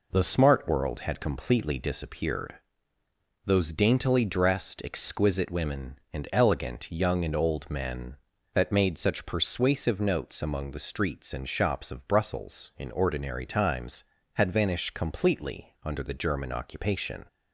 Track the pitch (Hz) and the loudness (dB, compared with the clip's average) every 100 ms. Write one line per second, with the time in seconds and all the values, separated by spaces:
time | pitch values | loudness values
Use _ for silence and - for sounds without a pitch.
0 | _ 92 90 - 135 135 - 73 67 57 | _ 2 4 6 6 6 2 0 0 -2
1 | - 71 78 65 - 123 76 67 73 - | -6 -4 -4 -6 0 0 2 -4 -4 -6
2 | - - 80 50 50 - _ _ _ _ | -8 -6 -4 -4 -8 -14 _ _ _ _
3 | _ _ _ _ - 95 80 78 104 127 | _ _ _ _ 2 2 2 2 4 4
4 | 131 127 107 92 90 95 - - - - | 4 2 2 2 2 4 -2 -4 -4 2
5 | - - 101 90 - 87 78 69 65 67 | 2 4 2 4 -2 -2 -2 -4 -8 -14
6 | _ 76 71 107 120 95 65 60 - 82 | _ -8 -2 4 4 4 -2 -8 -8 -2
7 | 90 90 82 76 82 78 - 71 65 62 | 0 2 0 2 0 0 -4 -6 -4 -6
8 | 62 65 _ _ _ - 92 101 95 85 | -10 -14 _ _ _ 0 2 2 2 2
9 | 101 - - 87 - - 127 139 - 98 | 0 0 -6 -2 0 2 2 4 2 2
10 | 104 85 - - 78 71 69 - - - | 0 0 0 -2 0 -4 -6 -6 -6 -2
11 | 98 - - 65 67 - 92 67 - 65 | -2 -2 -6 -4 -6 0 0 0 -6 -10
12 | - 104 - 57 50 - - - 67 - | 0 2 2 -6 -4 -4 -4 -8 -8 0
13 | 92 71 69 64 64 107 95 64 60 - | 0 0 -4 -6 -4 0 0 -2 -4 -6
14 | - _ _ - 92 101 101 87 - - | -6 _ _ 0 2 2 2 0 -4 -4
15 | 80 - 180 151 67 50 - _ 78 76 | -4 0 0 0 -6 -10 -16 _ -6 -6
16 | 65 67 82 69 65 60 - - 104 95 | -6 -4 -2 -2 -4 -6 -8 -6 -2 -2
17 | - 50 - _ _ | -4 -10 -14 _ _